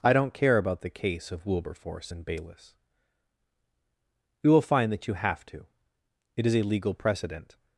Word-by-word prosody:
"I 120 Hz, -, +7 dB
don't 135 Hz, -1 st, +2 dB
care 135 Hz, -5 st, +4 dB
about 95 Hz, -3 st, -1 dB
the 90 Hz, -, -7 dB
case 90 Hz, -3 st, -5 dB
of 90 Hz, -2 st, -10 dB
Wilberforce 95 Hz, -3 st, -6 dB
and 85 Hz, -1 st, -13 dB
Bayliss...." -, -, -10 dB, 1.7 s
"You 150 Hz, -, +6 dB
will 155 Hz, 0 st, +9 dB
find 130 Hz, -7 st, +2 dB
that 105 Hz, -, -6 dB
you -, -, -3 dB
have -, -, -3 dB
to. -, -, -17 dB, 0.7 s
It 115 Hz, -, -2 dB
is 115 Hz, 0 st, +3 dB
a 115 Hz, -, +4 dB
legal 105 Hz, -1 st, -1 dB
precedent." -, -, -4 dB
105 Hz, 170 wpm, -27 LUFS, 90-125 Hz, 1.7 s, will